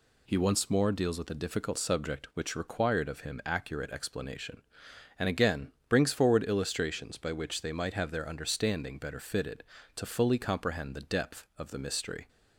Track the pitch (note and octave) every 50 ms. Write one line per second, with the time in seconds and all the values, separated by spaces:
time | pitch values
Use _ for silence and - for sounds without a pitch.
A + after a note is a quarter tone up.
0 | _ _ _ _ _ - G2+ F#2 F2+ G2+ G2+ - - - G2 G2 G2+ G#2 G2+ F#2+
1 | F#2 F2 E2 E2+ E2 - E2 D2+ E2+ F2 - G#2+ - - F#2+ - - - F#2 E2
2 | D2 D2+ C#2+ C#2 - - _ E2 D#2+ - - D#2 E2 - - - A2+ A#2+ A#2 F2+
3 | D2+ C#2+ C#2 - - D2+ D2 B1+ - - E2+ - - - D#2 D2 C2 - - C#2+
4 | - - - - B1+ C2+ - - - - - - _ _ _ - - - - -
5 | - - - - F2+ F#2 F2+ E2+ A#2+ A2 E2+ C#2+ C#2 - _ _ _ _ A#2 B2+
6 | D3 C#3+ - - C#3 B2 A#2 A2 G#2+ - G#2 G2 F#2+ - - - F2 D#2 - -
7 | - - - - - D#2+ E2 D#2+ D#2+ D2 - - - D#2+ D#2 E2+ F2 F#2 - G#2
8 | F2+ D#2 D#2 D#2+ D2+ D#2 D#2 D2+ D#2 - - - - A2 G2+ E2 C2+ C2+ C2+ C#2
9 | - D2 C#2+ C#2 - - - G2+ D#2 C#2+ - - - _ - - - _ _ -
10 | - - - - A#2+ B2 B2+ B2 - - F#2+ F2+ - F2+ D#2+ E2+ D2+ C#2 C2+ C#2+
11 | C#2+ _ - D#2+ C2+ - - - - _ _ - D#2 - - C3+ C3+ - - -
12 | - - F2 E2 - _ _ _ _ _ _